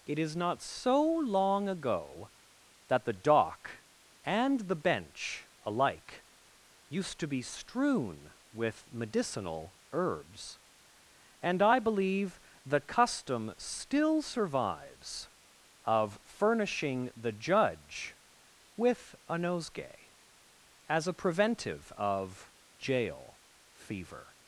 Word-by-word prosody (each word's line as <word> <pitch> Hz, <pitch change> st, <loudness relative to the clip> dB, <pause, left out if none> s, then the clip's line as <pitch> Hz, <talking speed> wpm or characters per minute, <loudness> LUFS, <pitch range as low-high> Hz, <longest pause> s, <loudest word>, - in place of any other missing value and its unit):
It 150 Hz, -, -3 dB
is 160 Hz, 0 st, -1 dB
not 175 Hz, 0 st, 0 dB
so 270 Hz, +4 st, +3 dB
long 200 Hz, -11 st, +3 dB
ago 170 Hz, -9 st, -3 dB, 0.6 s
that -, -, +2 dB
the -, -, 0 dB
dock 150 Hz, +11 st, +3 dB, 0.4 s
and 250 Hz, +6 st, +3 dB
the 190 Hz, -2 st, -1 dB
bench 100 Hz, -, -1 dB, 0.2 s
alike -, -, 0 dB, 0.6 s
used 185 Hz, +4 st, -4 dB
to 165 Hz, -, -2 dB
be 135 Hz, -3 st, -2 dB
strewn 125 Hz, -, -2 dB, 0.2 s
with 110 Hz, -1 st, -4 dB
medicinal 110 Hz, -, -4 dB
herbs, -, -, -4 dB, 0.8 s
and 180 Hz, +2 st, +1 dB
I 230 Hz, +5 st, +9 dB
believe 195 Hz, -4 st, +1 dB, 0.3 s
the 145 Hz, +2 st, +3 dB
custom 130 Hz, -, +1 dB
still 310 Hz, +2 st, +1 dB
survives 185 Hz, -, -3 dB, 0.5 s
of 110 Hz, -2 st, +2 dB
furnishing 165 Hz, -, +1 dB
the 115 Hz, 0 st, -3 dB
judge 170 Hz, -, +1 dB, 0.6 s
with 245 Hz, +2 st, +1 dB
a 165 Hz, -, -2 dB
nosegay 175 Hz, -1 st, -5 dB, 0.7 s
as 160 Hz, +2 st, +2 dB
a 185 Hz, -, 0 dB
preventive 190 Hz, -, 0 dB
of 95 Hz, -2 st, -3 dB, 0.2 s
jail 130 Hz, -4 st, -2 dB, 0.3 s
fever." 95 Hz, -6 st, -12 dB
170 Hz, 100 wpm, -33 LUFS, -, 0.8 s, I